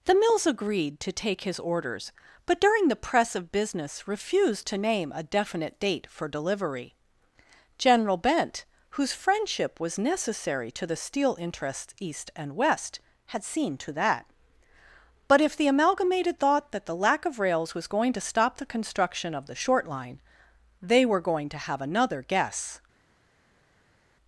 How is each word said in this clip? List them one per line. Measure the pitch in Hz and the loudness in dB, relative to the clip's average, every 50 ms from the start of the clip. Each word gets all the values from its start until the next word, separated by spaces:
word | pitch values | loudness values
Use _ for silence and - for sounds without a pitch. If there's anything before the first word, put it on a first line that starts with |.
| _ | _
The | - 370 | 4 4
mills | 392 440 453 466 403 - | 6 6 6 4 4 2
agreed | 339 240 - 208 208 214 196 156 147 147 - | 0 0 0 -4 -2 -2 -2 -2 -2 -4 -6
to | - 190 | -8 -8
take | 180 - - 226 185 - | -6 -4 -4 -4 -4 -2
his | - 196 170 - | -4 -6 -6 -4
orders, | - 170 170 170 156 127 113 92 - - _ - - - - _ _ | -4 -4 -4 -2 -4 -4 -8 -8 -10 -14 _ -20 -20 -20 -20 _ _
but | - 349 - | 0 2 4
during | - 403 440 453 392 | 6 4 6 6 4
the | 285 214 | 4 2
press | - - - - 240 233 - - | 2 -4 2 4 4 4 4 -2
of | 202 175 165 | -8 -8 -4
business | - 202 214 214 - 180 147 143 - - - | -4 -2 -2 -2 -4 -8 -8 -8 -12 -12 -8
refused | 196 202 202 - - - 381 403 294 208 - - | -8 -8 -8 -4 0 2 2 4 2 0 -2 -6
to | - 214 | -6 -6
name | 196 202 220 226 202 165 139 | -2 -2 -2 -2 -2 -4 -4
a | 135 151 160 | -6 -10 -8
definite | - - 202 196 - - 175 156 - - _ | -2 0 -2 0 0 -4 -6 -6 -6 -6 _
date | 202 202 180 123 - - | -2 -2 -2 -2 -6 -14
for | - - 165 | -10 -10 -8
delivery. | 151 139 147 151 175 208 196 196 156 135 123 120 131 _ _ _ _ _ _ _ _ _ _ _ _ - _ _ _ _ | -6 -6 -4 -2 -2 -2 -2 -2 -4 -4 -6 -10 -12 _ _ _ _ _ _ _ _ _ _ _ _ -20 _ _ _ _
General | - - 262 247 233 220 208 190 | 2 6 6 6 6 6 2 0
Bent, | 175 - 247 320 330 196 - - - - _ _ _ _ _ | 2 2 2 2 2 0 -2 -6 -14 -14 _ _ _ _ _
whose | - - 285 254 | -2 -2 -2 -2
friendship | - - - - 392 427 427 - - - 170 135 _ - | -2 -2 0 2 2 2 0 -4 -2 -2 -2 -2 _ -4
was | 160 170 - - | -6 -4 -2 -2
necessary | 208 277 370 370 - 240 208 - - 175 143 131 117 113 | 0 0 0 -2 -2 -6 -6 -4 -4 -4 -4 -2 -4 -6
to | - - 190 | -6 -8 -4
the | 170 165 | -4 -4
steel | - - - - 277 285 262 214 165 | -6 -6 -6 -2 0 2 2 0 0
interests | 170 170 170 - 156 135 135 - - - - - | -6 -6 -6 -4 -6 -6 -6 -8 -14 -16 -12 -10
East | 196 165 143 - - - _ | -8 -8 -8 -10 -12 -14 _
and | - 151 143 139 | -10 -10 -8 -2
West, | 180 262 311 - - - - - - _ _ _ _ _ - | 0 2 2 2 0 -2 -14 -14 -16 _ _ _ _ _ -8
had | - 220 - | -8 -8 -8
seen | - - 320 294 185 139 131 | -4 -4 -2 -2 -2 -4 -6
to | - - | -8 -8
that. | 143 151 190 220 151 117 - _ _ _ _ _ _ _ _ _ _ _ - - - - _ _ _ _ _ | -4 0 0 0 0 0 -4 _ _ _ _ _ _ _ _ _ _ _ -20 -20 -20 -20 _ _ _ _ _
But | _ 277 285 | _ 6 6
if | 302 285 - | 6 2 2
the | - 302 277 | 2 2 4
Amalgamated | 269 277 311 349 392 392 392 359 370 370 349 349 - | 4 6 4 4 4 4 2 2 2 2 0 -2 0
thought | _ 277 277 285 294 285 _ | _ 2 4 4 2 0 _
that | - 196 _ | -8 -8 _
the | - 165 | -6 -4
lack | 175 196 220 285 311 - | 0 2 2 2 2 0
of | 349 262 233 | -6 -2 0
rails | 196 185 170 160 165 - - | 0 2 2 2 0 -2 -6
was | 175 165 - | -8 -6 -2
going | 202 208 233 262 | -2 0 0 0
to | 247 202 - - | -2 -2 -8 -2
stop | - 226 220 254 - - | 2 2 2 2 0 -6
the | 277 _ | -12 _
construction | - 226 214 - - - 185 175 - - - 170 156 | -6 -6 -6 -4 0 0 0 0 0 -8 -8 -6 -6
of | 139 139 | -6 -8
the | 143 131 | -10 -10
Short | - - - - 254 - 165 | -4 2 2 2 2 2 -2
Line, | 143 131 123 123 127 - _ _ _ _ - _ _ _ _ _ _ _ | -8 -8 -8 -12 -14 -18 _ _ _ _ -20 _ _ _ _ _ _ _
they | 185 180 233 254 262 | 0 4 6 6 6
were | 233 208 180 | 6 2 0
going | 165 185 165 151 147 147 | 2 0 0 0 -2 -6
to | 160 143 | -8 -8
have | - - 147 135 | -6 -6 -4 -4
another | 135 139 175 226 254 247 160 135 | -4 -2 2 2 2 2 0 -6
guess. | 123 - 185 190 156 107 - - - - - - _ _ _ _ _ _ _ _ _ _ _ _ _ _ _ _ _ _ _ _ _ _ _ _ _ _ _ _ _ | -4 -2 0 0 0 0 -4 -8 -10 -10 -14 -16 _ _ _ _ _ _ _ _ _ _ _ _ _ _ _ _ _ _ _ _ _ _ _ _ _ _ _ _ _